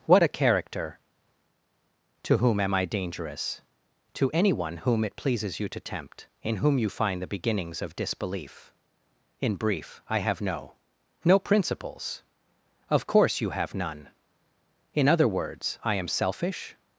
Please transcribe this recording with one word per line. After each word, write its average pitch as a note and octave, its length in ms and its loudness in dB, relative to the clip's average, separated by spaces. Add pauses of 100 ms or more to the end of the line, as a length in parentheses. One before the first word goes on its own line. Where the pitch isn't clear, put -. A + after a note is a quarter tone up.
'What E3 180 8
a D#3+ 40 4
character! G2 720 0 (1200)
To B2 140 2
whom G#2+ 220 2
am G2 140 0
I F#2+ 120 2
dangerous?' E2+ 760 -6 (520)
'To - 180 0
anyone G2+ 460 2
whom A2+ 260 0
it - 140 -6
pleases A2 420 -2
you G#2 80 -2
to - 120 -8
tempt, - 480 -12 (140)
in A2 140 -2
whom C#3 220 2
you A2 120 2
find F#2+ 320 -2
the F#2 140 -4
beginnings F2+ 460 -2
of E2+ 140 -8
disbelief.' F#2 760 -6 (680)
'In A2+ 160 0
brief, F#2+ 520 -4
I A2 120 0
have G2 200 -2
no E2 360 -4 (500)
no F#3 120 6
principles?' - 840 -2 (680)
'Of D3 160 2
course F#3+ 360 4
you G2+ 80 0
have F2 240 -4
none.' D#2 340 -6 (880)
'In C#3+ 120 2
other D3+ 220 4
words, E2+ 560 -4
I G#2+ 120 0
am F#2 120 -2
selfish?' - 680 -4 (200)